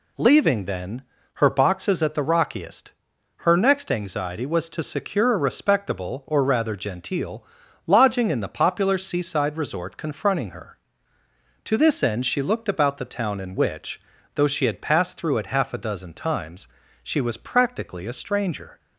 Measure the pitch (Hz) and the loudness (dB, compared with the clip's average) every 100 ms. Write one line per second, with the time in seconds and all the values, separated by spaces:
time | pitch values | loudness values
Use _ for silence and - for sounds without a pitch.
0 | _ - 185 302 208 113 95 92 90 117 | _ 2 6 6 4 0 -2 -4 -4 -8
1 | - _ _ - 139 135 143 190 - 170 | -12 _ _ 2 4 6 2 2 -2 0
2 | 151 147 139 165 147 101 82 - - _ | 0 -2 0 0 0 -4 -8 -12 -16 _
3 | _ _ _ _ - 170 233 285 - 113 | _ _ _ _ 2 4 4 2 0 -4
4 | 101 107 90 92 135 165 156 - 147 143 | -2 -4 -4 -4 -2 -2 -2 -6 -4 -6
5 | - 202 240 202 139 - - 101 - 92 | -2 0 2 2 0 0 2 0 0 -4
6 | 90 131 - 151 135 123 110 101 104 90 | -4 -8 0 2 4 2 0 -4 -6 -8
7 | - 185 90 104 _ _ - _ - 202 | -6 -4 -4 -8 _ _ -20 _ 2 6
8 | 262 - 226 127 98 - 170 185 196 190 | 6 4 0 0 -2 2 2 2 0 0
9 | - 180 170 151 147 151 147 95 90 - | -2 -4 -2 0 0 -2 -4 -4 -8 -6
10 | 156 - 208 185 104 82 - - _ _ | -8 -4 -2 -2 -4 -10 -16 -20 _ _
11 | _ _ _ _ _ _ - 220 311 - | _ _ _ _ _ _ -2 4 4 4
12 | 127 110 127 - 139 226 - - 143 139 | 0 0 -2 -2 0 0 0 0 0 0
13 | 120 - 110 101 95 95 123 78 - - | -10 -4 -4 -4 -6 0 0 0 -10 -12
14 | _ _ _ - 147 - 123 101 - 156 | _ _ _ 0 0 2 0 -2 0 2
15 | 175 - 165 120 104 135 127 104 107 95 | 2 -4 -2 -2 0 -2 -2 -4 -4 -6
16 | 90 80 165 131 80 87 - _ _ _ | -8 -8 -4 -4 -6 -14 -18 _ _ _
17 | - 151 120 110 - 247 247 - - 90 | -4 -2 0 -4 -2 0 0 -2 -8 -6
18 | 98 127 - 202 196 147 80 - _ | -6 -6 -2 -2 0 -4 -10 -20 _